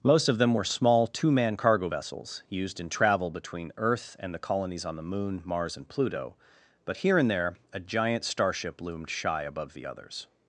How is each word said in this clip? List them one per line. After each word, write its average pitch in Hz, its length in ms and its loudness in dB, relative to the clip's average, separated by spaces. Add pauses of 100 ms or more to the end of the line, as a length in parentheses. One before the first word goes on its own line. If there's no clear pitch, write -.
Most 151 240 6
of 117 120 2
them 120 160 6
were 107 100 2
small 117 440 4
two - 220 0
man 117 280 2
cargo 104 320 4
vessels, - 640 -8
used 95 280 -4
in 85 120 -8
travel 101 400 2
between 85 480 -10
Earth 113 400 -2
and 92 160 -8
the 85 40 -8
colonies 92 460 -4
on 80 120 -6
the 78 60 -10
Moon, 95 400 -4
Mars, 87 320 -4
and - 140 -14
Pluto, 80 460 -2 (500)
but 95 140 -6
here 190 180 4
and 127 140 6
there 87 260 0 (160)
a 98 80 -8
giant 113 420 -2
starship 90 600 -2
loomed 82 260 -8
shy 80 340 -4
above 73 300 -8
the 67 140 -14
others. - 420 -14 (220)